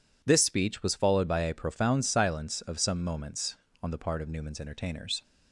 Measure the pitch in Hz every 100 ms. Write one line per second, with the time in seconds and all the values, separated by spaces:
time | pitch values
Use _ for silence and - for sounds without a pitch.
0 | _ _ - 156 - 101 101 - 95 -
1 | 101 98 87 85 82 - 80 - 113 135
2 | 127 117 101 78 78 - - 82 - 90
3 | 87 80 73 - - - _ _ 87 80
4 | - 82 78 80 76 78 73 73 92 80
5 | - - _ _ _